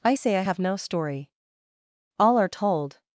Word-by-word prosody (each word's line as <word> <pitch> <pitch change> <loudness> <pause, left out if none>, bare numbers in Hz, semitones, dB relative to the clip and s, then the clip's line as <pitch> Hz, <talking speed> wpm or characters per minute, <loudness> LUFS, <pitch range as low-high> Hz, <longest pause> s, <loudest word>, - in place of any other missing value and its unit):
I 235 +3 +4
say 245 -7 0
I 185 - 0
have 185 -1 -2
no 185 +1 -1
story 150 -7 -5 0.9
all 225 +4 +6
are 195 -4 +3
told! 165 -10 -2
190 Hz, 170 wpm, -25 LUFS, 160-210 Hz, 0.9 s, all